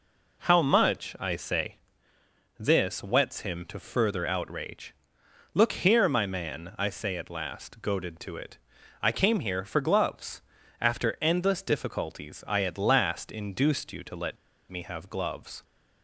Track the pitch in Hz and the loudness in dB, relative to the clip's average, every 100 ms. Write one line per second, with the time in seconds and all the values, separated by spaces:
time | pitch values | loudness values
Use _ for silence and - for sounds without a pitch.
0 | _ _ _ _ - 175 139 190 165 95 | _ _ _ _ 4 4 6 6 4 2
1 | - - 95 85 - 85 78 - _ _ | -6 -6 -4 -4 -2 -2 -2 -10 _ _
2 | _ _ _ _ _ - 110 156 92 - | _ _ _ _ _ -4 4 4 4 -2
3 | 98 123 135 - 101 87 87 98 - 127 | 2 2 2 -4 -6 -6 -6 -10 -4 2
4 | 110 98 80 92 85 85 76 - - _ | 2 2 0 -2 -2 -8 -8 -12 -16 _
5 | _ _ _ - _ 170 220 - - 233 | _ _ _ -20 _ 2 4 4 4 6
6 | 190 123 101 92 80 71 85 101 101 - | 4 2 0 -2 -4 -6 -10 -2 -2 -2
7 | 104 90 - 82 76 69 - - 107 101 | -4 -4 -4 -6 -6 -8 -14 -6 -2 0
8 | 87 82 - 85 - - _ - - - | -2 -8 -8 -8 -10 -16 _ -20 -20 -2
9 | 107 - 202 220 110 92 101 151 139 208 | -2 2 2 2 0 -2 0 0 2 2
10 | 156 - - - _ _ - _ 117 113 | 2 -4 -12 -14 _ _ -20 _ -2 2
11 | 117 - 156 175 185 190 - 147 117 - | -2 0 0 2 0 -2 0 -2 0 -4
12 | 82 - 76 - - 104 95 82 104 131 | -6 -6 -14 -12 -2 0 0 0 4 4
13 | 90 - - 107 104 98 143 143 - 85 | 2 -2 -8 -6 -6 2 2 2 -4 -10
14 | 87 87 82 - _ _ _ 90 85 85 | -10 -6 -6 -6 _ _ _ -10 -6 -8
15 | 85 98 85 73 - - _ _ _ _ | -6 -4 -2 -4 -12 -16 _ _ _ _